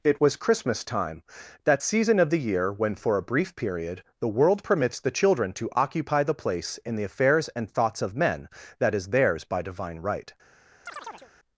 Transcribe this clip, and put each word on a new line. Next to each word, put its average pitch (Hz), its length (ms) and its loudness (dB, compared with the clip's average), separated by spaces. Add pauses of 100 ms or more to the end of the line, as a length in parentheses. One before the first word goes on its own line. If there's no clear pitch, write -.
It 147 160 4
was 147 160 4
Christmas - 480 0
time; 82 380 -4 (440)
that 143 180 4
season 214 380 2
of 160 100 4
the 165 100 2
year 98 320 0
when, 104 240 -2
for 107 220 0
a 90 100 -4
brief 143 260 -2
period, 90 480 -4 (180)
the 117 120 -2
world 165 320 2
permits 143 380 0
the 135 100 -2
children 127 440 2
to 117 180 -6
occupy 143 500 0
the 147 160 -2
place 87 460 -4
in 117 100 -4
the 107 80 -2
affairs 135 460 2
and 113 200 -6
thoughts 113 320 -2
of 101 140 -4
men 104 320 -2 (320)
that 107 160 2
is 98 140 -4
theirs 101 340 2
by 92 180 -4
divine 90 380 -8
right. 87 340 -6 (1200)